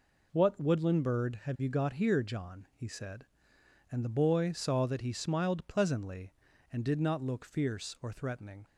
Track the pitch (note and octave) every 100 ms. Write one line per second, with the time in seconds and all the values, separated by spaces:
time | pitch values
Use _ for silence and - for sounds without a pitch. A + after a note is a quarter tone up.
0 | _ _ _ D#3 G3 - D3 E3 E3 E3+
1 | B2+ A#2+ A#2+ A#2+ - C3 C3 C#3+ C#3 C3
2 | A3+ F3 A2 A2+ F2+ F#2 G2+ _ A2+ -
3 | G2+ G#2 - _ _ _ _ _ _ B2
4 | A#2 A#2 D#3 E3 E3+ E3 - C3 B2+ C3
5 | B2 A#2 - D#3+ F3+ F3+ - - G3 A#2+
6 | G2 F#2 F#2+ _ _ _ _ B2 A#2 D3
7 | D#3 D#3 C3 B2 - - C#3 G#2+ - -
8 | A#2+ - C3 B2 G#2 G2 G#2+